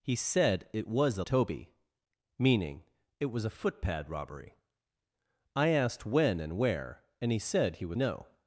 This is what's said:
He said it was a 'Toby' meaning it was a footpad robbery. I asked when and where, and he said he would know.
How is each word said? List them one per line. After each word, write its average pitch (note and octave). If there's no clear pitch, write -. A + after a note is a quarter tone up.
He B2+
said A#2
it G#2+
was B2
a F#2
'Toby' F2
meaning G2
it C#3+
was A2+
a A2
footpad D#2
robbery. D2
I D3+
asked C#3
when G#2+
and D#2+
where, E2
and A#2+
he A2
said G#2+
he F#2+
would F2
know. A#2+